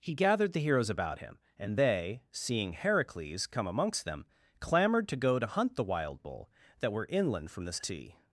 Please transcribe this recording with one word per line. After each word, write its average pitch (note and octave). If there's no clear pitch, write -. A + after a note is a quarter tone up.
He E3
gathered G3+
the E3+
heroes C3+
about F2
him, -
and G#2
they, G#2+
seeing G#2+
Heracles F2+
come A2
amongst C3+
them, D2+
clamored G#3
to C#3+
go B2+
to A#2
hunt A#3+
the C3
wild D#2+
bull C2
that A2+
were G#2+
inland A#2
from F#2
the F2
sea. D2+